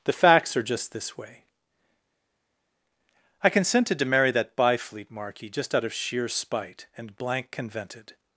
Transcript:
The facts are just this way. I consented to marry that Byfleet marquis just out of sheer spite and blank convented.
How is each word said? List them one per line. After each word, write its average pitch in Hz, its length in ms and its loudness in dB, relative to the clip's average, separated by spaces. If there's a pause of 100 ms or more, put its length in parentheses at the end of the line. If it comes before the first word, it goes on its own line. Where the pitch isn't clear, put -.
The 139 80 2
facts 165 440 6
are 120 60 0
just 113 300 -4
this - 240 -12
way. 107 260 -18 (2000)
I 196 80 4
consented 202 500 2
to 139 60 2
marry 131 260 2
that 117 240 -2
Byfleet 120 560 -2
marquis 104 380 -14
just 131 240 -6
out 117 120 0
of 110 80 -6
sheer 123 340 -4
spite 101 600 -8 (100)
and 113 200 -16
blank 127 340 -6
convented. 110 600 -12 (240)